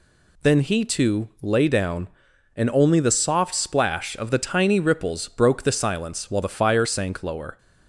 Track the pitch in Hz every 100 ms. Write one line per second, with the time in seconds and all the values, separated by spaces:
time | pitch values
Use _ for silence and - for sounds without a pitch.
0 | _ _ _ _ 147 147 139 220 220 -
1 | 120 104 110 _ 104 110 151 113 92 85
2 | 92 _ _ _ _ - 117 135 147 165
3 | 131 - - 165 180 - - 139 110 82
4 | - - 113 127 - 180 190 202 160 160
5 | 90 82 - - 120 135 143 - 110 87
6 | 82 85 - 98 95 - 110 113 113 -
7 | 92 92 90 80 73 - _ _